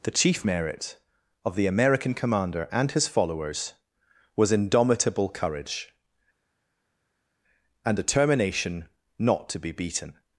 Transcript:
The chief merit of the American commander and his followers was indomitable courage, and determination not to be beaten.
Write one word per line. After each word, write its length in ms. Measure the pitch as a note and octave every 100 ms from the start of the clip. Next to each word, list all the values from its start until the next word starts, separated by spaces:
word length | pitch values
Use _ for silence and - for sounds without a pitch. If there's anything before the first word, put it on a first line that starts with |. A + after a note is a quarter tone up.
The 140 | - -
chief 300 | F3+ F3
merit 520 | G#2+ F2 D#2+ - - - _ _ _ _
of 140 | - F#2
the 100 | G2
American 460 | F#2+ C3 C3 C3
commander 560 | B2 B2 G#2+ F#2 E2+ D#2+
and 220 | A2+ C#3
his 160 | D#3 -
followers 680 | - E2+ D#2+ D2+ D2 - _ _ _ _ _ _ -
was 160 | G#2+
indomitable 800 | G#2+ G2+ A#2+ B2 A#2 B2 G#2 G2
courage, 640 | - F2 D2+ C#2+ - - _ _ _ _ _ _ _ _ _ _ _ _ _ _ _ _ _ _ _
and 120 | A#2
determination 960 | G2+ - C#3 D3 C#3 G2 - F2+ F2 D#2+ _ _ -
not 320 | A#2+ F2+ -
to 100 | F2+
be 120 | E2
beaten. 480 | D#2+ F2 - D2+ - _